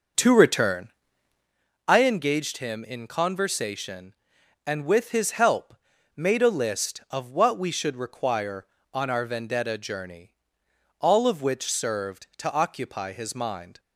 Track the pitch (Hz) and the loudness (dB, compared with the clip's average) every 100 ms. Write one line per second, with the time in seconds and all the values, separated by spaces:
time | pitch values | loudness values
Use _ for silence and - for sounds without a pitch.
0 | _ - 240 240 151 - 107 90 101 _ | _ 2 6 8 8 8 0 -2 -10 _
1 | _ _ _ _ _ _ _ _ - 196 | _ _ _ _ _ _ _ _ 4 6
2 | 262 208 143 151 147 - 123 110 113 123 | 6 2 0 -2 -4 -8 -8 -8 -8 -12
3 | 113 - 175 190 196 - 107 101 - 92 | -8 -2 -2 -2 -4 -2 -6 -6 -12 -14
4 | 92 _ _ _ _ _ - 151 143 220 | -16 _ _ _ _ _ -6 -4 2 2
5 | 233 233 208 - 226 110 _ _ _ _ | 2 -2 -2 2 2 2 _ _ _ _
6 | _ - 175 233 240 175 113 101 - - | _ -4 -2 2 2 2 -2 -2 -6 -8
7 | _ 135 123 139 240 220 185 - 156 127 | _ -8 -6 2 2 2 -6 -2 -4 -4
8 | 123 - 131 113 101 98 _ _ _ 131 | -10 -4 -2 0 -4 -8 _ _ _ -6
9 | 135 120 120 117 113 123 117 110 104 98 | -2 -2 -2 -6 -4 -4 -2 -6 -6 -10
10 | 92 85 90 _ _ _ _ _ _ _ | -10 -16 -20 _ _ _ _ _ _ _
11 | 156 214 247 170 135 131 - - 123 107 | 4 4 4 0 -2 -2 -4 -4 -2 -4
12 | 98 95 - - 160 143 156 - 123 - | -6 -10 -20 -8 -4 -2 -2 -4 -10 -8
13 | 98 104 110 123 117 92 90 - _ | -10 -8 -10 -6 -6 -8 -14 -20 _